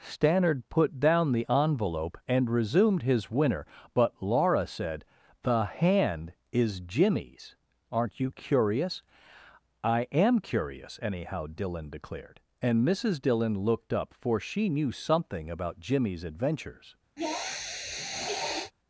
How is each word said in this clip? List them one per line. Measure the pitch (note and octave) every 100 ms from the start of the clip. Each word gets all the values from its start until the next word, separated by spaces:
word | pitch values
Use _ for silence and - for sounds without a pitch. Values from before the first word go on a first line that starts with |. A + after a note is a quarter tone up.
| -
Stannard | - D3+ F#3 F3+ C#3 -
put | - D3+ C3
down | D3 E3+ D#3+
the | A#2 A#2
envelope | C3 D#3 C#3 G2 D#2+ E2 - -
and | B2+ A#2+
resumed | A#2+ A2 D3 A3 F#3
his | A#2+ B2 -
winner, | A#2 D3+ E2 - - -
but | - A#2 _
Laura | F#2+ A#2+ F3+ D3
said, | F#2 - F2 D#2+ - _ _ _
"The | B2+ A#2
hand | G#2 - E3+ G3+ C3 E2 E2 - _
is | B2 A2+ F#2+
Jimmy's. | F2 G2+ G#3 C3+ C2 C2 - _ _ _ _
Aren't | A#2 A#2 -
you | C3
curious?" | - - C3+ G#2+ A2+ F3+ - _ _ - - - - _ _
"I | A2+ A#2 B2
am | C#3+ G#3+ A#3+
curious, | - G#2+ D2 C2+ C2+ -
anyhow," | G#2+ F2+ E2 F#2 D#2
Dillon | D#2+ G2 E2+ D2+
declared, | D2+ - D2 - - _ _
and | B2+ A#2
Missus | C3 F#3+ A3+ D#3
Dillon | C#3 A#2 A2+
looked | G2+ G#2 A2+ _
up, | A2 -
for | _ B2 A2
she | - G3+ G#3+
knew | D3 C#3+
something | - - D#3+ - F2+ D#2
about | E2+ F2 E2+
Jimmy's | E2+ C#3 A2+ F2
adventures. | E2 D#2 C3 D#3 D#2 - - _ _ C#4+ E4 - - - - - - - - - - G4 - - G4 _